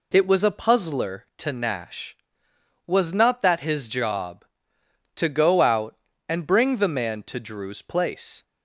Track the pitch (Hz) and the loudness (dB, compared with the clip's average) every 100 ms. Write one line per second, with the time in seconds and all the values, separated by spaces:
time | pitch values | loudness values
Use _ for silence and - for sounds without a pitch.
0 | _ 185 185 190 202 - - 240 170 139 | _ 2 4 4 4 0 2 2 2 -2
1 | 101 98 _ - 151 127 120 95 87 - | -4 -6 _ -6 -6 -2 -4 -4 -8 -14
2 | - _ _ _ _ _ _ _ - 190 | -16 _ _ _ _ _ _ _ 0 0
3 | 165 196 233 233 185 170 151 151 117 120 | 2 2 2 4 0 0 -2 -4 -4 -2
4 | 113 101 90 85 _ _ _ _ _ _ | -2 -2 -6 -12 _ _ _ _ _ _
5 | _ - 165 139 156 185 131 113 110 _ | _ -4 -2 2 4 6 4 2 -2 _
6 | _ _ - 170 151 202 262 240 190 139 | _ _ -6 -6 2 2 2 0 0 0
7 | 117 107 - 127 110 107 98 104 - 175 | -2 -4 -8 -10 -8 -8 -8 -10 -4 -2
8 | 170 - - - _ _ | -2 -4 -8 -8 _ _